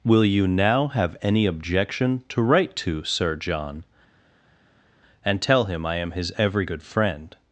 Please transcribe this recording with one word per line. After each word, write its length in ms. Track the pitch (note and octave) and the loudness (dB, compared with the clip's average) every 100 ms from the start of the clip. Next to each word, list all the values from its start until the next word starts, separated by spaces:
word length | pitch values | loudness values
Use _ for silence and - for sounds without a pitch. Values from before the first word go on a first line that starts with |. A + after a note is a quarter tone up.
Will 220 | A2+ A2 | 6 4
you 220 | G#2 G2+ F#2+ | 6 2 2
now 400 | F#2 G2+ B2+ C#3+ | 4 2 2 0
have 280 | B2 F2 - | 0 -2 -2
any 240 | G#2 G#2+ | 0 2
objection 760 | G2+ D#2+ E2+ F2+ G#2 - B2+ B2+ - | 2 -2 -2 -2 -2 -2 -2 -2 -4
to 120 | - | -2
write 340 | A#2 E3 F#3 - | 2 2 2 -4
to 280 | - D#2+ | -4 -4
Sir 320 | - - F2 | -6 -2 -2
John, 500 | D#2+ F2+ D#2+ D2 D2 - _ _ _ _ _ _ _ _ _ _ _ _ _ | -2 -4 -6 -6 -10 -16 _ _ _ _ _ _ _ _ _ _ _ _ _
and 180 | G2+ G2 | -2 -2
tell 240 | - C3+ G2 | 2 2 2
him 200 | E2+ D#2+ | -2 -4
I 100 | E2+ | -4
am 160 | F2 | -4
his 200 | F2+ F2 - | -4 -6 0
every 280 | G#2 G2+ | 0 0
good 200 | F2+ D#2+ | -2 -6
friend?" 520 | - - G#2+ D2+ D#2+ - _ | -4 0 0 -2 -14 -20 _